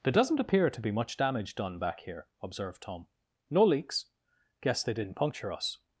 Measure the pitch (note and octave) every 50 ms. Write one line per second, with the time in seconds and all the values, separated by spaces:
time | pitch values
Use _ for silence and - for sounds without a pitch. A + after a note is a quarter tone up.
0 | - C3+ A#2+ G#3 B3+ C4 D#4+ C#4+ A#3+ - F#3+ F#3+ F3+ C#3 - - A2 A2 G2+ A2
1 | A#2+ - - - C3+ C3+ C3 A#2 G2+ - - - G#2 F#2 F2+ F2 F2+ F2 - -
2 | - F#2 E2+ E2 - _ _ _ - F#2 F2+ - G2+ F#2 F2 - - - F#2 F2
3 | F2 _ _ _ _ _ _ _ _ _ D3 F3+ A3 G3+ D3+ C#3 C#3 - - -
4 | - _ _ _ _ _ _ _ _ _ _ _ - C3+ A#2+ - - B2 A2 A2+
5 | G#2+ F#2+ - - C#3+ D3+ - - - G2 E2 - - - - - _ _ _ _